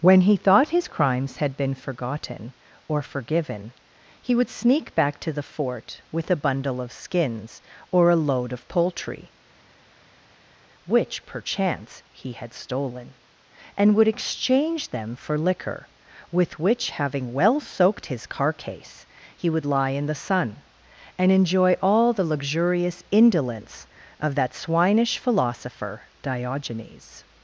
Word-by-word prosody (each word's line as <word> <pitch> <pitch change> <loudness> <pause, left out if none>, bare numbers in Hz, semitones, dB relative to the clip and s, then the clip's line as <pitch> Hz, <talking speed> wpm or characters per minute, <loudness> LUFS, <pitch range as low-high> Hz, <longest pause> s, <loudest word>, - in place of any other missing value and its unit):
When 185 +2 +9
he 205 +3 +6
thought 200 +9 +5
his 350 +1 +1
crimes 135 -2 -1
had 145 -3 -1
been 135 -1 -2
forgotten 130 -2 -7 0.3
or 150 -2 -1
forgiven, 135 -6 -4 0.5
he 250 - -1
would 245 +1 +2
sneak 260 +6 +1
back 145 0 +1
to 160 - -4
the 145 -1 -5
fort 125 -6 -7
with 165 +2 -3
a - - +5
bundle 135 -3 -2
of 125 -1 -8
skins 125 -13 -4 0.3
or 175 -2 +6
a 175 - +6
load 135 -6 0
of 125 -1 -9
poultry, 175 0 -2 1.5
which, - - 0
perchance, 180 - -4
he 130 -2 -11
had 120 0 -12
stolen, 125 -2 -6 0.6
and 205 +1 +5
would 220 0 +6
exchange 280 +8 0
them 115 -1 -6
for 150 +4 -3
liquor, 180 +3 -3 0.4
with 175 -2 0
which 230 +9 +1
having 140 -4 -3
well 215 - +4
soaked 195 -8 +1
his 125 -6 -7
carcase, - - -5 0.3
he 170 - -1
would 160 -2 -1
lie 135 -2 +1
in 140 +2 -2
the 155 - -2
sun, 180 - -1 0.6
and 185 +1 +4
enjoy 185 -1 +4
all 225 +5 +5
the 200 -6 0
luxurious 170 +4 -1
indolence 145 - +3 0.3
of 150 -2 -2
that 130 -3 0
swinish 195 +8 +2
philosopher 160 - -2 0.2
Diogenes. 125 -3 -7
155 Hz, 135 wpm, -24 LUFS, 130-190 Hz, 1.5 s, When